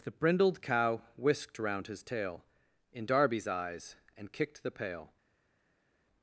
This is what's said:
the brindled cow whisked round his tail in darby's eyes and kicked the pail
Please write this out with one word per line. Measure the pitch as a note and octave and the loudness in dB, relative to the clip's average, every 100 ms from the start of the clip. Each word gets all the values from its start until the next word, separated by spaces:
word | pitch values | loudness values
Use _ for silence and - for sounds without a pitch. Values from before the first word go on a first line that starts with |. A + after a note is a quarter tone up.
the | - | -12
brindled | - D#3+ F3+ F#3+ E3+ | 2 4 6 4 2
cow | - A#2+ A#2 A2+ - | 0 2 4 0 -6
whisked | - C3 D3 - - | 0 2 2 -2 -6
round | G#2+ G2 | -4 -4
his | F#2+ G2+ | -6 -12
tail | - A#2+ F#2+ E2+ _ _ _ _ _ | -6 -6 -4 -8 _ _ _ _ _
in | B2 | -10
darby's | A2 C3 C#3+ A2+ G#2 | 0 4 4 2 -2
eyes | F2+ F2+ E2+ - - _ - | -4 -4 -8 -14 -20 _ -18
and | G#2 | -16
kicked | - D3+ - | -6 -6 -6
the | B2+ | -10
pail | - G#2 E2+ D#2 _ _ _ _ _ _ _ _ _ _ _ | -8 -8 -8 -14 _ _ _ _ _ _ _ _ _ _ _